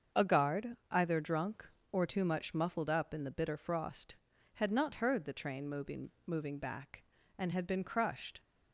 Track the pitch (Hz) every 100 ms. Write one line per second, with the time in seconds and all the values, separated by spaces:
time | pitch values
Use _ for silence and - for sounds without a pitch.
0 | _ - 196 160 143 175 240 240 _ 185
1 | 170 165 156 160 185 220 - _ _ 190
2 | 175 196 180 160 - 160 170 - 151 160
3 | 151 160 135 - 160 151 - 170 156 -
4 | - - _ _ _ - 208 220 285 -
5 | 233 254 147 - 151 131 143 143 139 135
6 | 131 _ - 165 147 143 135 120 143 -
7 | _ _ _ - 185 180 175 190 185 233
8 | 220 - - - _ _ _